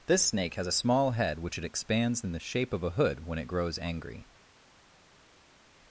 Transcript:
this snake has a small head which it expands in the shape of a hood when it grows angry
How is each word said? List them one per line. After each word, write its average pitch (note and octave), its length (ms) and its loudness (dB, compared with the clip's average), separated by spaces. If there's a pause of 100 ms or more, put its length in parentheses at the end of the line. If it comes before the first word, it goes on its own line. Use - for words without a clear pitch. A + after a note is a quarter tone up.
this F3+ 180 6
snake F#2 300 0
has F2+ 120 -2
a F2+ 60 -2
small B2+ 400 4
head F2+ 300 0
which E2+ 180 -4
it D#2+ 60 -6
expands A#2 580 0
in F#2+ 80 -2
the E2 80 -4
shape - 340 -2
of F2+ 120 -2
a F2 60 0
hood E2+ 360 0
when E2 100 -4
it D2+ 120 -4
grows F2 300 0
angry E2+ 500 -8 (1600)